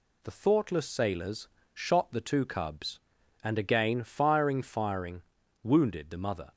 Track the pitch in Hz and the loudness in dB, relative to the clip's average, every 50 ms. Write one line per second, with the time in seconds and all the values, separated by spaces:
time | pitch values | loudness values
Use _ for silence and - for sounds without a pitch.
0 | _ _ _ _ _ - - - - 196 208 214 202 - 180 165 139 - - - | _ _ _ _ _ -16 -14 -2 2 2 2 2 2 0 -2 -2 -2 -4 -2 0
1 | 120 104 92 85 90 95 110 - - _ _ _ _ _ _ - - - 175 175 | 0 0 0 -2 -4 -6 -8 -8 -12 _ _ _ _ _ _ -10 0 2 2 2
2 | - _ - 117 - - - 143 127 - - 95 82 78 76 76 - - - - | 2 _ -6 -6 -4 0 0 0 0 0 -2 -4 -4 -4 -6 -10 -12 -12 -12 -14
3 | _ _ _ _ _ _ _ _ - 107 110 110 101 - 120 113 110 110 120 123 | _ _ _ _ _ _ _ _ -4 -2 -2 -2 2 2 4 4 4 2 0 -2
4 | 113 - - - 147 151 151 151 147 143 139 135 123 - - 113 107 104 98 92 | -4 -8 -2 2 2 4 4 4 2 2 0 -2 -4 -4 -4 -2 -2 0 -2 -2
5 | 90 87 87 90 - _ _ _ _ _ _ _ - 107 135 170 151 113 85 80 | -4 -6 -10 -12 -16 _ _ _ _ _ _ _ 0 4 4 6 4 4 0 -6
6 | 73 76 87 85 95 101 98 82 73 - _ | -10 -8 -8 -4 -4 -4 -4 -6 -10 -16 _